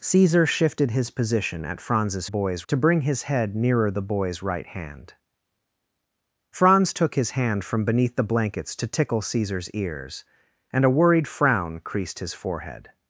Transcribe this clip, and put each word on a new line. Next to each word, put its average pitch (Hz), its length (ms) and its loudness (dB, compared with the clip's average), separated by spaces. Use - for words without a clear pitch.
Caesar 175 440 4
shifted 147 420 0
his 120 220 -2
position 107 520 -2
at 78 160 -6
Franz's 104 480 -2
boy's, 98 420 -4
to - 100 0
bring 160 240 2
his 135 220 -2
head 117 300 -2
nearer 113 380 2
the 98 100 -4
boy's 98 400 -2
right 92 260 -4
hand. 73 480 -12
Franz 190 440 4
took - 220 0
his 123 160 0
hand 110 340 0
from 110 180 -2
beneath 117 320 2
the 123 80 0
blankets 107 540 -2
to 117 100 -6
tickle 120 340 -2
Caesar's 98 500 -4
ears, 80 520 -6
and 131 140 4
a 131 40 6
worried 165 380 4
frown 90 540 0
creased - 380 -6
his 90 140 -8
forehead. 78 580 -8